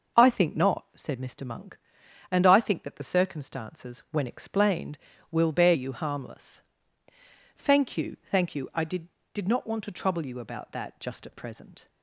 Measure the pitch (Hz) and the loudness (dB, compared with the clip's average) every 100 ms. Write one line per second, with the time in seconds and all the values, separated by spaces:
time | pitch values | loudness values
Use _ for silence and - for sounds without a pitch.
0 | _ - 254 - 113 - 185 - _ - | _ 6 6 6 0 4 2 2 _ -10
1 | - 127 127 - 127 117 - - _ _ | -8 -6 -8 -8 -8 -8 -12 -20 _ _
2 | _ - - 180 185 196 - 175 - - | _ -20 -2 4 8 6 4 -4 -4 -10
3 | - 180 185 151 135 131 110 - 127 120 | 0 2 2 -2 -8 -8 -10 -12 -12 -14
4 | _ 151 123 - - 190 208 156 143 147 | _ -4 -4 -8 -4 0 2 0 -6 -12
5 | - _ _ 160 165 156 175 160 131 123 | -18 _ _ 0 2 4 4 4 -2 -6
6 | 151 143 127 - - - _ _ _ _ | -6 -6 -8 -14 -18 -20 _ _ _ _
7 | _ _ _ _ _ _ - 285 269 - | _ _ _ _ _ _ 2 2 2 -4
8 | 107 - _ 190 175 147 131 - 160 180 | -6 -10 _ 0 0 -4 -6 -6 -4 -6
9 | 165 _ _ - 180 240 - 220 202 180 | -8 _ _ -6 -2 -2 -2 -6 -6 -4
10 | 196 170 143 123 113 110 - 123 113 _ | -4 -4 -6 -10 -10 -10 -8 -8 -8 _
11 | - - - - 120 113 117 - _ _ | -10 -10 -16 -12 -12 -12 -18 -20 _ _